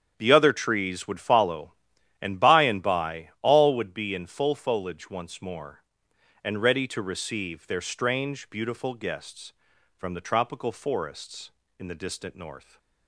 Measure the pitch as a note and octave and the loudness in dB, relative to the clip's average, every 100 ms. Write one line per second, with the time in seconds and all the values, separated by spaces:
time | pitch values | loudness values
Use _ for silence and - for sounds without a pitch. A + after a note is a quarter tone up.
0 | _ _ A2 D3+ D3 - - G#2+ F#2+ F2+ | _ _ 6 8 8 2 -2 -2 -2 -6
1 | - F#2 - A#2+ F#2+ D#2+ D#2+ _ _ _ | -8 -10 4 4 4 -2 -10 _ _ _
2 | _ _ - F#2+ D#3 D#3+ C#3 G2 F#2+ F2+ | _ _ -10 4 6 8 6 0 0 0
3 | E2 E2 E2 _ A#2+ D3+ D3 B2 G#2 F2 | -2 -8 -14 _ 4 6 6 2 -4 -6
4 | G#2 F#2 F2 - C#3+ C#3+ - A2 F#2 D#2 | -6 -6 -8 -4 -2 -2 -2 -2 -4 -10
5 | - F#2 E2+ - F#2 E2+ C#2+ C#2+ _ _ | -12 -12 -12 -12 -10 -10 -12 -18 _ _
6 | _ _ _ _ G#2 G#2 A#2 B2+ C3 - | _ _ _ _ -8 2 2 2 -2 -6
7 | F#2+ F2+ - A2+ F#2 D#2 - F#2 - - | -6 -8 -6 -6 -8 -10 -6 -6 -6 -4
8 | B2 B2+ C#3 C#3 - G#2+ A2+ A#2 C3 A#2+ | -2 -2 -4 -8 -12 -6 -6 -6 -8 -6
9 | G2 D2 - - - _ _ _ _ _ | -8 -8 -12 -18 -20 _ _ _ _ _
10 | F#2 F2 - A2+ A#2+ C#3 B2 - D3 A2+ | -8 -8 -2 -2 -2 -4 -8 -6 -4 -4
11 | D2+ - - - - _ _ _ F#2 E2 | -4 -10 -16 -16 -18 _ _ _ -12 -8
12 | F#2 - F#2 - E2 C2+ _ _ _ _ | -10 -8 -12 -12 -14 -16 _ _ _ _